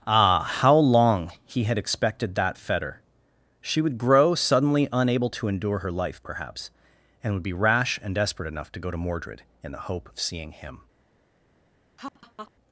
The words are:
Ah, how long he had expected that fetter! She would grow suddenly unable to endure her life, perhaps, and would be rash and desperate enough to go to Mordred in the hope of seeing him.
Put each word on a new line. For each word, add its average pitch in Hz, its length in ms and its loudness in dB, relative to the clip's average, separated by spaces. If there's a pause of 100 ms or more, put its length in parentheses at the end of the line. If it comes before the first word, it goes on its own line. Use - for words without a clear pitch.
Ah, 101 340 6
how 131 340 4
long 117 560 4 (140)
he 120 200 -2
had 107 120 0
expected 104 560 -4
that 95 240 -2
fetter! 82 460 -6 (580)
She - 200 -2
would 147 180 -2
grow 135 340 6
suddenly 143 580 2
unable 123 400 0
to - 160 -6
endure 101 320 -2
her 92 120 -4
life, 87 320 -4
perhaps, - 480 -12 (520)
and 104 120 -2
would 90 80 -6
be 95 100 -4
rash 110 480 2
and 98 140 -6
desperate 98 320 -2
enough 76 240 -10
to - 80 -12
go 90 100 -6
to 85 80 -6
Mordred 82 460 -6 (200)
in 73 100 -12
the 65 160 -12
hope 90 200 -6
of - 100 -18
seeing 80 340 -8
him. 69 300 -18 (1900)